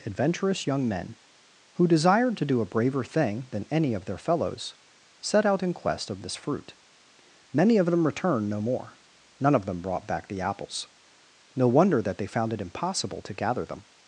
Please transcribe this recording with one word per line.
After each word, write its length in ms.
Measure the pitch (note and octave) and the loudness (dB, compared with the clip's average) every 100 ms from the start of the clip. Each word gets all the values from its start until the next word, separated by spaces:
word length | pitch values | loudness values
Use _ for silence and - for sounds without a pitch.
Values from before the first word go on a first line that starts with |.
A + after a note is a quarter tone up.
Adventurous 600 | A#2+ F#2+ C3+ F3 F#3+ F#3 | -8 -2 0 0 -2 -2
young 220 | - C#3 B2 | -2 -2 0
men, 280 | F#2 F#2+ A2+ _ _ _ _ _ | -2 -6 -16 _ _ _ _ _
who 120 | - F3 | 0 4
desired 500 | E3 E3+ G#3 B3+ G#3+ | 6 6 4 2 -2
to 80 | |
do 160 | D3 B2 | 0 0
a 40 | |
braver 380 | G#2 A2+ B2 C3+ | 2 2 2 0
thing 440 | A#2+ D#3+ B2+ G#2 B2 | -2 0 0 -2 -8
than 140 | G#2+ - | -8 -2
any 240 | D3+ D3+ | 0 0
of 120 | G#2 | -2
their 120 | F#2+ F2+ | -4 -6
fellows, 580 | - E3+ F#2 F#2+ - - _ _ _ _ | -2 0 -2 -4 -12 -14 _ _ _ _
set 240 | - G#3 | 0 2
out 180 | G#3 G3 | 4 0
in 100 | F#3 | -2
quest 360 | F3 - D#2+ - | -2 -4 -4 -6
of 120 | G2 | -8
this 140 | G2 | -8
fruit. 380 | - - A#2 - - _ _ _ _ _ _ _ | -8 -6 -6 -8 -20 _ _ _ _ _ _ _
Many 240 | C3+ G3+ A3 | 4 6 6
of 80 | F3 | 4
them 180 | E3+ | 4
returned 440 | D#3 - F#3 B2 G#2 | 2 0 0 0 0
no 120 | G#2 | -2
more; 400 | G#2+ B2+ - - _ _ _ _ | -2 -4 -6 -18 _ _ _ _
none 160 | C#3 C#3 | 4 4
of 100 | G2 | 0
them 160 | F2+ | -6
brought 240 | F#2 F2 - | -4 -4 -4
back 220 | E2+ - | -6 -6
the 120 | G2 | -4
apples. 460 | F#2 G2+ - - - _ _ _ _ _ _ C3 | -4 -4 -8 -10 -12 _ _ _ _ _ _ 0
No 100 | B2 | 4
wonder 340 | B2+ G3 C#3 | 6 4 4
that 160 | G2+ F#2 | 0 -4
they 100 | G2+ | -4
found 260 | A#2+ A2+ | -2 -2
it 80 | A2 | -4
impossible 600 | F#2+ - F3 F#3+ - E2+ | -6 -6 -6 -4 -8 -10
to 120 | - | -12
gather 300 | G#2 G#2+ A#2 | -4 -4 -2
them! 200 | D#2+ C#2+ - _ | -6 -10 -14 _